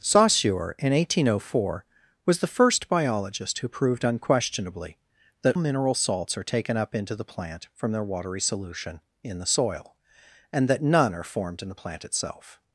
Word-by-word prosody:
Saussure, 105 - +5
in 135 0 +1
eighteen 150 -1 +3
oh 110 -3 +3
four, - - -3 0.4
was 175 -1 +4
the 180 -2 -2
first 250 0 +5
biologist 110 - -1
who 125 - -5
proved 125 -1 -1
unquestionably 115 -5 -1 0.5
that 130 - +4
mineral 135 -6 +1
salts 90 -5 0
are 95 - -6
taken 115 +1 -2
up 110 -1 -2
into 110 -1 -4
the 110 - -9
plant 85 -4 -11
from 115 -2 -4
their 110 -1 -2
watery 95 -1 -6
solution, 95 -3 -3 0.2
in 90 - -9
the 90 - -11
soil, - - +1 0.6
and 130 -2 +1
that 135 +3 +2
none 145 - +5
are 85 - -9
formed 90 0 -7
in 95 - -9
the 95 - -12
plant 105 - -11
itself. - - -5
115 Hz, 175 wpm, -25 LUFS, 95-135 Hz, 0.6 s, Saussure